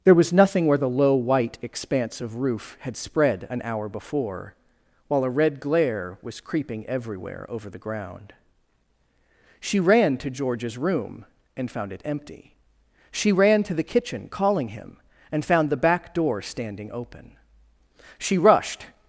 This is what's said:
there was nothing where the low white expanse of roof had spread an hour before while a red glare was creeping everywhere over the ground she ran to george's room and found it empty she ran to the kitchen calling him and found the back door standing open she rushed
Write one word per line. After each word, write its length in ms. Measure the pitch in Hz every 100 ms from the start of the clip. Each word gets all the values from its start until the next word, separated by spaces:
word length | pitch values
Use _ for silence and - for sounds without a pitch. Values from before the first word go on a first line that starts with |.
there 120 | 185
was 180 | 170 160
nothing 320 | 175 196 190
where 140 | 160 143
the 100 | 131
low 240 | 127 139
white 460 | 135 120 131 120 -
expanse 600 | 120 - - 139 113 -
of 160 | 120 113
roof 400 | 135 110 - -
had 160 | 135 110
spread 500 | - 160 143 95 95
an 120 | 123
hour 260 | 117 110 107
before 640 | 104 - 147 113 92 98 _ _ _ _ _ _
while 160 | 143
a 60 | 131
red 300 | 127 156 139
glare 580 | 143 165 147 107 90 95
was 180 | 120 -
creeping 460 | - 160 135 110 107
everywhere 600 | 131 117 95 92 92 98
over 180 | 113 104
the 100 | 92
ground 540 | 107 110 92 92 101 - _ _ _ _ _ _ _ _ _ _ _ _
she 200 | - 202
ran 360 | 175 226 180 131
to 120 | 143
george's 480 | 131 131 117 120 117
room 480 | 165 165 95 98 - _ _ -
and 120 | 127
found 220 | 123 101
it 100 | 95 -
empty 460 | 147 - - - _ _ _ _ _ _
she 220 | - 208
ran 300 | 190 196 214
to 100 | 202
the 100 | 165
kitchen 440 | 160 240 240 113 101
calling 400 | - 196 196 113
him 260 | 104 90 - _ _ _
and 120 | 151
found 260 | - 170 151
the 60 | 139
back 380 | 165 175 -
door 280 | 175 156 104
standing 480 | - - 113 101 104
open 420 | 120 120 - - - _ _ _ _ _ _ - -
she 200 | - 185
rushed 480 | 180 160 - - - _